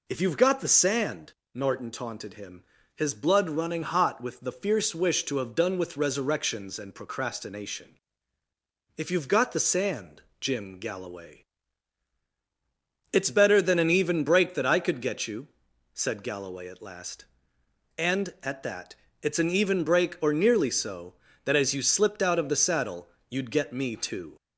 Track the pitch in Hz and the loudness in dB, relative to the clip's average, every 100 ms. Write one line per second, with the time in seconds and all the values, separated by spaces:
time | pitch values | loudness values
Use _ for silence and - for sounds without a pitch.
0 | _ 190 180 147 262 269 147 - 180 233 | _ 0 0 4 4 4 2 4 4 2
1 | 180 90 78 _ _ 120 135 131 120 - | -2 -6 -14 _ _ -2 0 0 -4 -8
2 | 120 110 104 104 95 90 _ _ _ - | -8 -8 -12 -12 -16 -16 _ _ _ -4
3 | 151 110 143 202 180 151 165 170 143 170 | -4 0 4 4 4 -2 -2 -4 -2 2
4 | 160 - 123 - 127 - 202 214 208 165 | 2 0 -10 -6 -8 -4 0 0 0 0
5 | 180 151 - 139 120 113 180 185 165 143 | 0 0 0 -2 0 0 2 0 -2 0
6 | 147 131 131 - - 110 98 101 101 - | -2 0 -2 0 -2 -6 -8 -10 -12 -14
7 | 101 - 127 - 107 101 101 - - _ | -10 -6 -4 -6 -10 -8 -8 -10 -14 _
8 | _ _ _ _ _ _ _ _ _ - | _ _ _ _ _ _ _ _ _ -10
9 | 156 180 135 202 247 - - 180 202 131 | -4 -4 2 2 2 0 0 0 -2 -4
10 | 85 - _ _ - 120 98 92 110 95 | -10 -20 _ _ -4 -4 -6 -10 -10 -8
11 | 92 87 82 - _ _ _ _ _ _ | -10 -12 -16 -20 _ _ _ _ _ _
12 | _ _ _ _ _ _ _ _ _ _ | _ _ _ _ _ _ _ _ _ _
13 | _ 190 - 127 202 208 175 175 165 180 | _ 0 2 4 6 6 6 4 4 4
14 | 175 170 139 180 175 - 127 170 180 139 | 4 0 4 4 4 0 2 2 2 -2
15 | 117 104 - 107 151 _ _ _ _ - | -4 -4 -6 -8 -10 _ _ _ _ -6
16 | 131 107 110 101 95 90 90 92 104 90 | -4 -4 -6 -8 -8 -10 -12 -14 -14 -12
17 | 90 - - _ _ _ _ _ _ - | -14 -16 -20 _ _ _ _ _ _ -4
18 | 170 190 185 - 135 143 123 90 90 - | -2 0 -2 -6 -8 -6 -8 -8 -14 -20
19 | _ _ 147 147 165 185 196 196 151 175 | _ _ -4 0 2 2 2 0 4 2
20 | 175 - 151 151 214 233 135 - 107 92 | 2 0 0 4 4 4 2 0 -4 -8
21 | 87 _ _ _ - 143 127 139 123 - | -12 _ _ _ 0 2 2 0 0 2
22 | 208 208 190 170 147 147 - 160 110 87 | 2 2 2 2 0 0 2 2 -2 -6
23 | - _ _ 131 123 143 139 127 131 110 | -14 _ _ -6 0 0 0 -4 -4 -4
24 | - 104 80 76 _ | -6 -6 -8 -16 _